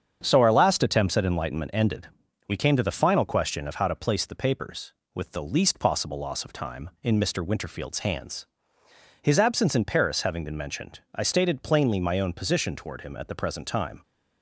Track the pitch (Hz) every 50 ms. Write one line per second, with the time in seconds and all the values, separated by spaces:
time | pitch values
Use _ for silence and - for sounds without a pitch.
0 | _ _ _ _ - - - 135 120 113 110 135 170 190 185 - - 117 - 113
1 | 101 90 - 110 92 92 87 85 80 78 71 80 76 - - 110 110 104 - -
2 | - - _ _ _ _ _ _ _ - 101 - - 147 147 127 104 92 - -
3 | - 175 196 165 104 - - 98 85 - - - 71 71 - - 98 90 82 _
4 | - - 107 95 - - 87 - - 131 135 - - - - - - - _ _
5 | _ _ _ - 90 _ - 85 73 76 104 165 196 - - - - 98 78 -
6 | - 76 73 71 71 69 67 - - - - - - 62 62 64 73 90 _ _
7 | - 123 110 104 101 - - 95 85 85 107 110 - 85 - - 71 62 - -
8 | - 107 85 67 60 - - - - _ _ _ _ _ _ _ _ _ _ -
9 | - _ _ _ _ 147 143 165 208 247 233 - 226 156 - 123 101 - - 165
10 | 117 80 69 - - 98 82 85 78 76 76 76 73 71 - - - - - -
11 | _ _ - - 107 - - 180 185 175 160 127 - - 156 151 143 123 107 95
12 | 90 87 90 95 98 90 82 - 92 92 175 165 - 101 73 - - 78 67 62
13 | - 73 69 57 76 - 85 - - 85 - 80 69 - - 113 87 - - -
14 | _ _ _ _ _ _ _ _